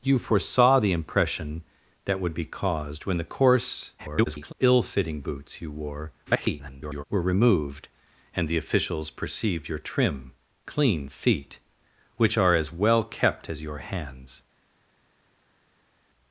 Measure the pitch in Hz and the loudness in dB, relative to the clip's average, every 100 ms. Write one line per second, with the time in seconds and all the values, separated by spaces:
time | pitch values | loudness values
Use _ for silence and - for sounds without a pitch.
0 | 135 131 - 104 - - 123 135 107 85 | 2 0 4 2 4 4 6 6 4 0
1 | 80 104 85 - 76 78 - _ _ _ | 0 0 2 -2 -6 -8 -10 _ _ _
2 | - 95 90 80 80 - 98 80 73 73 | -4 -2 -2 -4 -8 -4 -2 -2 -4 -8
3 | - 87 82 - 131 123 - - - _ | -4 -4 -4 2 4 4 0 -10 -14 _
4 | - 76 117 73 - - 127 127 - 104 | -4 0 0 -2 -12 0 4 4 2 -2
5 | 85 76 69 71 - - 80 76 76 73 | -2 -4 -6 -8 -10 -10 -8 -8 -8 -8
6 | 78 _ - 123 107 73 69 67 76 71 | -10 _ -4 -2 -2 -4 -10 -10 -8 -8
7 | - 101 87 92 120 90 71 71 - _ | -2 0 2 4 4 4 0 -10 -18 _
8 | _ _ _ - 80 82 - 101 - 80 | _ _ _ -4 0 -2 0 -2 0 -4
9 | 78 - 85 - 110 85 - 78 - - | -6 -6 -6 -2 -2 -4 -4 -8 -4 0
10 | 113 69 64 _ _ _ - - 143 82 | 0 -2 -12 _ _ _ -8 0 0 0
11 | 67 - 120 78 - - _ _ _ _ | -6 -2 0 0 -4 -20 _ _ _ _
12 | _ - 113 - 92 85 76 82 104 117 | _ 0 2 4 4 4 0 0 4 4
13 | 110 - 117 - - 76 76 76 - 92 | 0 0 0 0 -10 -8 -8 -10 -6 -6
14 | 71 65 65 - _ _ _ _ _ _ | -6 -12 -16 -18 _ _ _ _ _ _
15 | _ _ _ _ _ _ _ _ _ _ | _ _ _ _ _ _ _ _ _ _
16 | _ _ _ | _ _ _